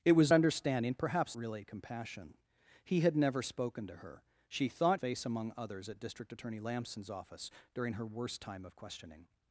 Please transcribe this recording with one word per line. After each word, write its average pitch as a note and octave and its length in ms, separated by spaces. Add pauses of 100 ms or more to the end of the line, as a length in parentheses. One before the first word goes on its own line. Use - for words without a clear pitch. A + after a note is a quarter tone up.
It E3+ 100
was D#3+ 200
understanding, C3+ 600
perhaps D#3 420
really A2 280
compassion. G#2+ 680 (500)
He F3+ 160
had D#3+ 160
never C#3 260
spoken A#2 460
to F2 80
her. D#2+ 260 (260)
She C3+ 200
thought F3 340
face B2+ 280
among A2+ 320
others G2+ 320
at G#2+ 120
District - 320
Attorney A2+ 280
Lamson's A#2 500
office F2+ 400 (240)
during A#2+ 200
her A2+ 120
worst A#2 360
time F#2+ 240
of F2 100
questioning. F2 520 (220)